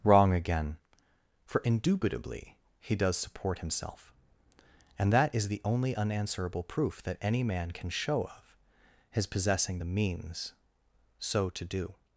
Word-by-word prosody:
Wrong 100 -2 +9
again: 80 -3 -1 0.7
for - - 0
indubitably 120 - 0 0.2
he - - -1
does 95 -3 +3
support 95 0 -2
himself, 80 -3 -4 0.8
and 100 +2 +3
that 130 +5 +6
is 110 -3 +1
the 105 0 -4
only 125 +4 +1
unanswerable 105 -4 -2
proof - - -2
that - - -5
any 115 +5 +1
man 90 -7 -2
can 90 0 -8
show - - 0
of - - -17 0.5
his 105 -4 +1
possessing 95 -2 +2
the 85 - -6
means 90 -3 -3 0.7
so 100 -4 +2
to 85 - -7
do. 90 0 -5
100 Hz, 140 wpm, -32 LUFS, 90-105 Hz, 0.8 s, Wrong